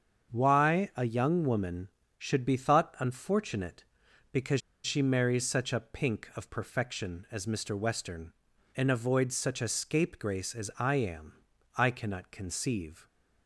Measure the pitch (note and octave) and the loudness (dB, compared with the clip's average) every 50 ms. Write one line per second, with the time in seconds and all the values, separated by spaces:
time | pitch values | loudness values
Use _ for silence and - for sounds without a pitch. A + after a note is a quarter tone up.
0 | _ _ _ _ _ _ A#2 A2+ C3 C#3 C#3 C#3+ D3 D#3 E3 F3+ G3+ - _ - | _ _ _ _ _ _ -2 2 4 6 6 6 6 6 4 2 0 -2 _ -2
1 | B2+ A#2 A2 A#2+ B2 D3 E3+ F3+ D#3+ C3 A#2 G#2+ F#2+ F2+ F2 F2+ F#2 - _ _ | -2 0 2 2 2 4 4 2 2 2 2 2 0 -2 -4 -6 -8 -10 _ _
2 | _ _ _ _ - - - C3+ B2 C3 C3+ B2+ - - D3 D#3+ E3+ - - - | _ _ _ _ -2 0 0 2 2 2 0 0 4 6 6 6 4 2 -6 -4
3 | C3 B2+ A#2+ - - - G3 G#3+ G#3 - - G#2 F#2 E2 - - _ _ _ _ | -4 -4 -4 -6 -4 0 0 0 0 -2 -4 -4 -4 -6 -8 -16 _ _ _ _
4 | _ _ _ _ _ _ - C3 C3 - D3 B2+ - _ _ _ - - - D3 | _ _ _ _ _ _ -2 -2 0 2 0 0 0 _ _ _ -8 -2 0 2
5 | C3+ C3+ C3 B2+ B2 B2 B2 B2 B2 - - C3 B2+ - B2+ A#2 - _ - - | 2 4 4 4 4 4 2 2 0 0 0 0 0 0 -2 -4 -4 _ -6 -2
6 | D#3 B2+ G#2+ - - - - - - _ - A#2 G2+ - - C3 A#2+ B2 - - | 0 0 0 -2 -6 -12 -12 -12 -12 _ -8 -8 -8 -4 -2 -4 -2 -2 -4 -8
7 | A2 F#2 F2 F2 G2 _ A#2+ G#2+ F#2+ A2 A2 G2+ - - G#2+ G2 G#2 A2+ A#2 - | -6 -6 -8 -10 -12 _ -10 -6 -4 -2 -4 -4 -2 -4 -4 -2 0 -2 -2 -2
8 | - - F2 D#2+ E2 D#2+ _ _ _ _ _ _ _ _ _ - C3 C3+ C3 A#2 | -6 -8 -8 -8 -10 -14 _ _ _ _ _ _ _ _ _ 0 2 2 2 0
9 | A#2 B2+ C3 C3 C3 B2+ - - - C3+ B2+ - B2 G#2+ - - - _ - C#3+ | 2 2 2 2 2 0 -2 -2 -2 -4 -2 -2 -4 -2 -2 -4 -4 _ 0 0
10 | C#3 - - - - G#2 G2 F#2+ F#2 - - A#2 G#2+ G#2 - - B2 C3 C#3+ C#3 | 0 0 -4 -6 -4 -2 -2 -2 -4 -6 -8 -8 -10 -10 -6 -4 -2 0 0 0
11 | A#2 F#2 E2 D#2 D#2 D2 - - _ _ _ _ _ _ _ - B2 B2+ B2 - | 0 -2 -4 -10 -14 -18 -20 -20 _ _ _ _ _ _ _ 2 2 2 2 -2
12 | - G#2 F#2+ F2+ - _ - - F#2+ F2+ - - - C#3 A#2+ G2 E2 D#2 D#2 - | -6 -4 -4 -6 -8 _ -12 -8 -8 -6 -6 -4 -2 -2 -2 -2 -4 -8 -14 -20
13 | - _ _ _ _ _ _ _ _ | -20 _ _ _ _ _ _ _ _